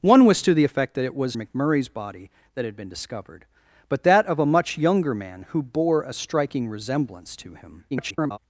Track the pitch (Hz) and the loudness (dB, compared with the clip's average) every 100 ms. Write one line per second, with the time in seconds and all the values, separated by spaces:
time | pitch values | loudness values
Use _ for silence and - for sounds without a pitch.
0 | 185 262 240 180 - 156 143 - 131 135 | 8 8 8 6 2 4 2 0 -4 -4
1 | 127 139 131 117 107 127 147 147 123 113 | -6 -4 -6 -6 -8 -4 0 -2 -2 -10
2 | 101 92 98 _ _ - 117 104 98 95 | -14 -14 -20 _ _ -10 -10 -10 -14 -14
3 | - 110 - 82 _ _ _ _ _ 135 | -12 -12 -14 -20 _ _ _ _ _ 0
4 | 180 196 - 156 143 165 170 - 160 196 | 4 4 4 0 2 2 0 -2 2 2
5 | 151 107 95 92 92 165 131 147 165 156 | 0 -4 -8 -16 -8 -6 -4 -2 0 0
6 | 131 120 - 160 143 139 117 107 107 139 | -2 -12 -4 -2 -2 -4 -6 -8 -6 -4
7 | 127 90 90 - 92 82 80 82 _ 131 | -4 -8 -18 -18 -18 -20 -20 -20 _ -6
8 | - - 151 - | -6 -4 -4 -4